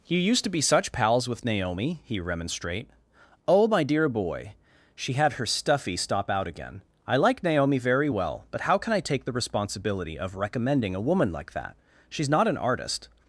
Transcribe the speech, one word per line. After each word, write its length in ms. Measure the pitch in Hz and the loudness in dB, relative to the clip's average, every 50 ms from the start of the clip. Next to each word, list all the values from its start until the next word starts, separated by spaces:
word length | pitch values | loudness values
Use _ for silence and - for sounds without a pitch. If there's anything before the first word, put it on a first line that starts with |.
| _ | _
"You 100 | - 165 | 0 0
used 260 | 180 180 202 247 247 - | 2 4 4 2 2 0
to 40 | 214 | 0
be 120 | 180 156 | -2 0
such 300 | 131 - 151 170 185 - | 2 4 4 4 2 0
pals 380 | - 127 110 107 120 127 120 123 | -2 0 2 4 4 2 2 -2
with 160 | 117 - - | -6 -4 -2
Naomi!" 560 | 120 110 101 92 90 90 87 110 156 180 147 - | 0 0 0 0 -2 -2 -2 -2 -4 -4 -6 -8
he 160 | - 117 95 | -6 -6 -4
remonstrate. 720 | 85 87 87 82 82 82 - - - 85 90 - - - _ _ _ _ _ - - _ - _ _ | -2 -2 -4 -4 -4 -6 -6 -6 -6 -6 -6 -6 -8 -12 _ _ _ _ _ -20 -20 _ -20 _ _
"Oh, 200 | - 175 196 220 | 4 6 6 6
my 160 | 226 220 185 151 | 4 4 2 2
dear 260 | 131 151 151 160 143 | 2 2 2 2 2
boy!" 460 | 117 110 95 82 73 64 62 104 - _ _ _ _ _ _ _ _ | 2 0 -2 -2 -4 -6 -8 -12 -16 _ _ _ _ _ _ _ _
She 180 | - - - 123 | -10 -6 -4 0
had 200 | 135 151 151 - | 2 2 2 2
her 120 | - 120 | 0 -4
stuffy 500 | - - - - - 147 139 - - 90 | -2 -4 -2 2 2 2 2 0 -4 -4
stop 340 | - - - 120 98 101 - | -4 -2 0 -2 -2 0 0
out 180 | 101 98 95 | -2 -2 -2
again. 340 | 87 - 76 65 62 67 101 - _ _ _ _ | -4 -8 -10 -12 -12 -14 -16 -18 _ _ _ _
"I 120 | - 117 | 0 2
like 260 | 135 170 233 262 - - | 4 4 4 2 2 0
Naomi 340 | 175 156 147 139 139 143 | 2 4 4 4 4 4
very 320 | 127 117 127 123 135 151 147 | 2 2 2 2 4 2 2
well, 380 | 123 98 90 78 60 57 - _ | 0 0 -2 -2 -4 -8 -10 _
but 120 | - 117 | -8 -4
how 160 | - 151 180 202 | 0 2 2 2
can 160 | - 226 226 | 2 0 -2
I 80 | 190 | 0
take 240 | - - 147 127 - | 0 -2 -4 -2 -2
the 60 | - | -4
responsibility 840 | 120 123 - - - 107 104 98 - 104 92 110 98 95 87 80 80 69 | -4 -4 -4 -2 -2 -2 -2 -2 -6 -4 -2 -2 -2 -2 -4 -6 -6 -6
of 180 | 87 95 95 | -6 -6 -4
recommending 600 | 92 101 104 - 123 113 131 147 139 110 95 92 | -4 -4 -4 -2 -2 0 2 2 0 0 0 -2
a 40 | 95 | -2
woman 320 | 107 135 180 190 151 98 | 0 0 2 2 0 0
like 200 | 80 71 76 - | -2 -6 -10 -8
that? 240 | - - 64 - - _ _ _ _ _ _ _ | -10 -10 -10 -10 -16 _ _ _ _ _ _ _
She's 220 | - - 156 135 | -6 -6 -2 0
not 180 | 151 160 226 220 | 2 2 2 2
an 80 | 156 | 0
artist. 540 | - - 120 127 - - - - - - - _ _ _ | 0 0 -2 -2 -2 -4 -8 -8 -8 -10 -16 _ _ _